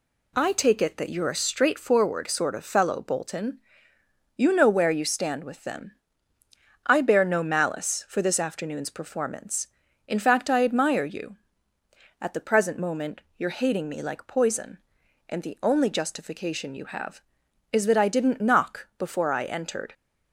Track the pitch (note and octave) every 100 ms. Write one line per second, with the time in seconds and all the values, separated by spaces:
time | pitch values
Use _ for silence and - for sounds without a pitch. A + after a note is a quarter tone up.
0 | _ _ _ - E4 G4 C4 A3 D#3+ -
1 | D3+ E3 D#3 D#3 - - C#4 - - A#3+
2 | G3 F2+ - - D#3 - - G3+ F3 -
3 | - C3 - E3+ A3 C#4 _ _ _ _
4 | _ _ _ - C#4 F#4 C4 F#3+ E3+ D#3
5 | D3+ - E3 C#3+ C#3+ D3+ - C#2+ G3+ _
6 | _ _ _ _ _ _ _ _ - C#4
7 | B3 G3+ F#3 E3+ E3 D#3 D3 - - -
8 | - - F#3 F3+ E3 - D#3+ D3 C#3+ -
9 | D#3 E3+ D3 - - - - _ _ _
10 | - G#3+ A#3 B3 C4+ B3+ B3 A#3+ C#4+ A#3+
11 | D3 - - G3 _ _ _ _ _ _
12 | _ _ F3 F3+ - A3 F3+ - F3+ D#3+
13 | D3+ - _ _ F3 F3 C4 G3 D3+ D3
14 | D3 C#3+ - B3+ A#3 A3+ - - _ _
15 | _ _ - F3 E3+ - - D4 B3 -
16 | D#3 - - D#3 F3 D#3 C#3+ C3+ D3 -
17 | - - _ _ _ _ _ A3 G#3 A3
18 | G#3 B3 B3+ - A3 A3+ - - - _
19 | F3+ - D#3+ C3 B2+ E3 E3 - - -
20 | _ _ _